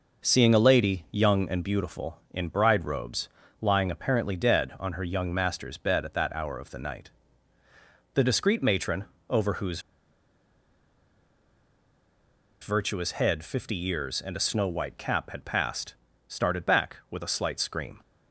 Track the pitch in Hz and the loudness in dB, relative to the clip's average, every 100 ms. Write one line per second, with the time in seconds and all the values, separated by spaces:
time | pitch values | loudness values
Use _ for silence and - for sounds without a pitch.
0 | _ _ - 127 117 110 117 131 104 92 | _ _ 0 6 8 8 8 6 4 -2
1 | - 104 107 98 98 90 92 101 87 - | -4 2 4 4 2 -2 0 -2 -2 -6
2 | 73 - _ 90 87 95 110 107 76 69 | -8 -10 _ -6 -4 2 4 4 0 -6
3 | 60 58 - _ - _ 110 98 95 82 | -6 -8 -10 _ -20 _ 2 2 2 -2
4 | - 123 85 92 120 87 65 - 92 85 | 0 0 0 0 2 2 0 -6 -8 -4
5 | 90 92 90 90 90 - 65 69 98 87 | -4 -2 -2 0 -2 -4 -10 -6 0 0
6 | 76 87 78 78 78 64 67 67 71 57 | 0 -4 -4 -4 -6 -8 -10 -10 -8 -10
7 | - _ _ _ _ _ _ - - _ | -16 _ _ _ _ _ _ -20 -20 _
8 | _ - 123 117 196 226 123 95 - 87 | _ 2 2 2 2 2 2 2 0 -4
9 | - _ _ 113 101 92 98 85 - _ | -4 _ _ 0 0 -2 -4 -6 -10 _
10 | _ _ _ _ _ _ _ _ _ _ | _ _ _ _ _ _ _ _ _ _
11 | _ _ _ _ _ _ _ _ _ _ | _ _ _ _ _ _ _ _ _ _
12 | _ _ _ _ _ _ - 104 98 95 | _ _ _ _ _ _ -2 0 0 -4
13 | 87 - 117 80 - 127 - 92 92 82 | -4 0 0 0 -4 -6 -4 -4 -2 -2
14 | 67 - 95 85 - 107 98 85 71 - | -4 -6 -6 -4 -2 0 0 -2 -6 -8
15 | - 92 - 76 - 101 65 - - - | -4 -4 -4 -12 -4 -4 -2 -6 -12 -16
16 | _ _ _ - 92 90 131 156 - - | _ _ _ -2 0 0 2 2 2 -12
17 | _ 90 85 - 85 71 - 85 64 - | _ -8 -6 -2 -4 -4 -6 -6 -8 -14
18 | _ _ _ | _ _ _